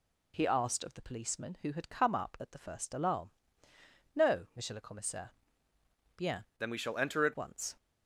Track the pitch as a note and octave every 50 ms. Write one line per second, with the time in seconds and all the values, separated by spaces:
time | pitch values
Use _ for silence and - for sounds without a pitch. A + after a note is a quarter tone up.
0 | _ _ _ _ _ _ - - D#3 - B2 B2+ A#2+ B2 - - - - - -
1 | - - B2+ A2+ A2+ - - - C#3 - F#3 - - D3 C#3+ E3+ - _ - -
2 | C4 C4 F#3+ G#2+ F#2 - - - - _ - - - - D#2+ - - - - C3
3 | D#3 F#3 E3 G2+ E2+ G2+ _ _ _ _ _ _ - - - - - - - _
4 | _ _ _ D4 D#4+ C4+ C#3 G2 F#2 - _ B2 A#2 - A2 G#2+ - - G#2 G#2
5 | - - - G2 F#2 A2+ _ _ _ _ _ _ _ _ _ _ _ _ _ _
6 | _ _ _ - F3 F3 B2 - A2 _ _ _ A2+ A#2 A#2 A2+ - A#2+ A2 -
7 | C3+ C#3+ - D#3 D3+ D3+ D3 C#3+ - - - - - - - _ _ _ _ _
8 | _